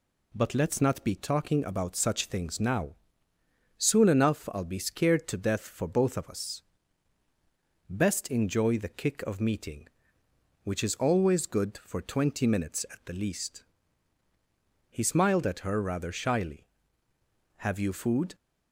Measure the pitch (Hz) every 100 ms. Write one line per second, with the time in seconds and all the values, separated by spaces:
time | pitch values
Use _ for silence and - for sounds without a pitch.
0 | _ _ _ 104 117 123 156 - 135 -
1 | - 98 - 147 - 151 131 95 92 -
2 | 117 - - 101 85 - 110 123 73 -
3 | _ _ _ _ _ _ _ _ - 220
4 | 214 135 139 151 - 101 85 95 - -
5 | 165 165 - 98 110 110 - - 90 123
6 | 127 - - - - - _ _ _ _
7 | _ _ _ _ _ _ _ _ _ 98
8 | 190 - - 123 104 113 110 117 101 -
9 | 147 - - 98 110 104 - 73 - _
10 | _ _ _ _ _ _ - 98 107 -
11 | 135 185 190 180 - 110 101 - - 92
12 | - 135 143 - 120 104 78 - - -
13 | - 90 104 87 - - _ _ _ _
14 | _ _ _ _ _ _ _ _ _ -
15 | 110 156 196 190 113 90 95 107 98 90
16 | 85 - 131 123 85 71 _ _ _ _
17 | _ _ _ _ _ _ 107 98 101 92
18 | 120 120 180 - _ _ _